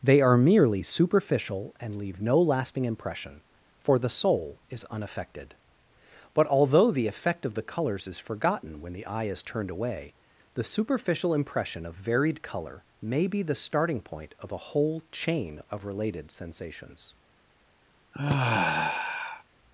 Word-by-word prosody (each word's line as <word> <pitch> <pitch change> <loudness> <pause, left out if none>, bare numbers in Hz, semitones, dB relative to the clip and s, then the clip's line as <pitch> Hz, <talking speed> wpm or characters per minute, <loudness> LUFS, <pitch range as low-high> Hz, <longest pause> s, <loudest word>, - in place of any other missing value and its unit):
They 135 +2 +8
are 125 -3 +7
merely 130 - +6
superficial 115 - +1
and 110 -4 -9
leave 100 -3 -9
no 120 +10 +4
lasting 130 -4 +1
impression, 115 -3 -7 0.4
for 135 -3 +3
the 125 0 -2
soul - - +2
is 120 -2 +2
unaffected. 105 -3 -10 0.8
But 155 0 +4
although 145 - +6
the 125 - 0
effect 170 +11 -3
of 130 - -3
the 110 - -4
colours 110 - -4
is 90 -2 -6
forgotten 80 -2 -3
when 85 +1 -12
the 100 +5 -12
eye 110 +2 -5
is 95 -4 -3
turned 110 -5 -6
away, 115 +4 -7 0.4
the - - -3
superficial 180 - +3
impression 140 - -3
of 85 0 -12
varied 120 - 0
colour - - -10 0.2
may 135 - -1
be 200 +1 -2
the 150 -5 -2
starting 155 - 0
point 80 -2 -14
of - - -15
a - - -10
whole 155 +2 0
chain 110 - -4
of 100 0 -9
related 100 -6 -6
sensations. 85 -3 -5
120 Hz, 145 wpm, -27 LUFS, 100-155 Hz, 0.8 s, They